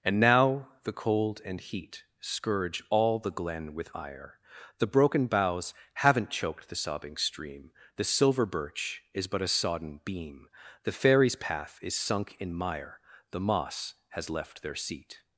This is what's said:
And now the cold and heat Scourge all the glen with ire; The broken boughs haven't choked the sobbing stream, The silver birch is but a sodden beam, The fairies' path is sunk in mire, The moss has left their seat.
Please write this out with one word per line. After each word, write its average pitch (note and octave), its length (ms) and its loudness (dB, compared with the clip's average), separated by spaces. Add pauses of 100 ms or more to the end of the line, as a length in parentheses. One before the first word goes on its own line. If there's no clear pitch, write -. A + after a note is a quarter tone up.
And G2+ 160 2
now C3 500 6 (140)
the A2 100 -4
cold G#2+ 520 0
and F#2 160 -6
heat - 440 -10 (140)
Scourge F#2+ 720 -4
all A2+ 300 2
the G#2 120 -4
glen E2 420 -6
with D#2+ 200 -8
ire; C#2+ 460 -12 (400)
The A2+ 80 2
broken C#3 400 4
boughs F#2 460 2 (220)
haven't B2 360 4
choked - 380 -6
the - 60 -12
sobbing D2+ 420 -6
stream, C#2+ 540 -8 (260)
The G#2 80 -2
silver C3 400 4
birch - 580 -6 (100)
is F#2+ 140 -4
but F#2+ 160 -4
a F2+ 60 -2
sodden E2 560 -2
beam, D#2+ 440 -8 (340)
The G#2 100 -2
fairies' C3+ 440 6
path - 440 -6
is F2+ 140 -6
sunk - 460 -2
in F2+ 140 -6
mire, E2+ 460 -6 (300)
The F2+ 100 -6
moss F#2+ 540 -2 (160)
has - 180 -8
left D#2+ 340 -8
their D2 120 -8
seat. - 480 -12 (160)